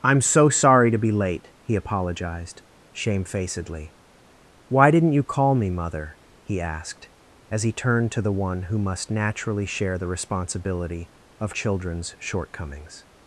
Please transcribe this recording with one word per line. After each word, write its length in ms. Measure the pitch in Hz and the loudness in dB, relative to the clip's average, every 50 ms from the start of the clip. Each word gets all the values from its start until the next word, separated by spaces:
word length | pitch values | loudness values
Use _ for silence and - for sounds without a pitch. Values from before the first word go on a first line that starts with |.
| - | 4
"I'm 160 | 135 139 139 | 4 4 4
so 300 | 127 - - 160 151 151 | 4 4 6 6 6 6
sorry 400 | 143 - - 139 131 127 120 117 | 6 6 6 8 8 8 8 6
to 80 | 113 | 4
be 140 | 110 110 110 | 2 2 2
late," 400 | 104 104 101 92 87 - - - - _ | 2 2 2 0 -2 -4 -8 -16 -20 _
he 140 | - - 113 | -4 -2 -2
apologized, 880 | 98 - - 107 98 92 87 87 - 92 87 85 85 85 - - - - _ _ _ - _ | -2 -2 -2 -4 -2 -2 -2 -4 -6 -6 -8 -8 -8 -10 -12 -16 -20 -20 _ _ _ -20 _
shamefacedly. 1000 | - - - 117 104 95 92 - - 101 92 90 - 107 104 90 85 78 76 78 - - _ _ _ _ _ - - _ - - _ - _ | -12 -6 -2 -2 0 -2 -2 -2 -4 -4 -4 -4 -6 -8 -8 -8 -10 -10 -12 -14 -18 -20 _ _ _ _ _ -20 -20 _ -20 -20 _ -20 _
"Why 220 | - 127 135 135 151 | 0 4 6 6 8
didn't 220 | 156 170 165 165 | 8 6 4 4
you 120 | 143 143 135 | 4 2 0
call 300 | - - 143 139 139 135 | 0 0 0 2 2 2
me, 160 | 127 107 95 | 2 0 0
mother?" 480 | 90 87 85 82 82 78 78 78 - _ - - - - | -2 -2 -4 -4 -6 -8 -10 -10 -14 _ -20 -20 -20 -18
he 180 | _ - 104 90 | _ -6 -6 -4
asked, 520 | 85 82 78 78 - - - - - - _ _ _ - - _ - - | -4 -6 -8 -8 -10 -14 -16 -16 -20 -20 _ _ _ -20 -20 _ -10 -6
as 100 | 110 107 | -4 -2
he 100 | 107 113 | -2 -2
turned 400 | - - - 127 117 117 117 110 - | -2 -2 -2 0 2 2 0 0 -2
to 80 | 123 | -2
the 120 | 98 104 98 | -2 0 0
one 300 | 98 98 92 90 92 92 | 0 -2 -2 -4 -4 -4
who 160 | 85 110 107 | -4 -2 -2
must 320 | 101 95 92 - - - | -2 -2 -4 -6 -6 -4
naturally 560 | 110 107 107 107 107 - - 113 107 101 101 | -4 -2 -2 -2 -4 -4 -6 -4 -4 -4 -4
share 320 | 92 - - 104 92 92 90 | -4 -4 -4 -2 -2 -2 -4
the 80 | 92 | -4
responsibility 1040 | 87 90 90 - - 104 92 90 - - 92 87 98 92 87 87 82 87 85 85 - _ _ - _ _ _ | -4 -4 -6 -6 -6 -4 -4 -4 -4 -6 -6 -4 -4 -4 -4 -4 -6 -6 -10 -10 -14 _ _ -20 _ _ _
of 120 | 107 104 | -8 -8
children's 680 | - - - 113 98 92 92 90 82 85 82 - - - | -6 -4 -2 -2 -2 -2 -4 -6 -6 -6 -8 -10 -12 -14
shortcomings. 840 | - - - 92 76 - - - 82 71 69 71 76 76 - - - _ _ _ - | -12 -6 -6 -6 -6 -6 -10 -12 -10 -12 -12 -14 -16 -18 -20 -20 -20 _ _ _ -20